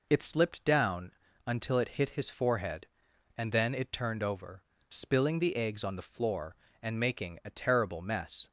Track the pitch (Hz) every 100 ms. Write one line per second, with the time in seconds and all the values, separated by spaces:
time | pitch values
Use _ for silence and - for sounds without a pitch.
0 | _ 147 - 151 170 - - 151 110 87
1 | 90 _ _ _ - 120 - 127 117 -
2 | 139 - - - 123 113 92 80 - _
3 | _ _ _ - 113 110 117 127 127 -
4 | 120 110 104 98 92 92 _ _ _ -
5 | - 131 143 165 165 117 113 107 98 92
6 | - - 117 92 78 - _ _ 110 113
7 | 123 - 90 82 101 - - 123 104 85
8 | 92 104 80 - -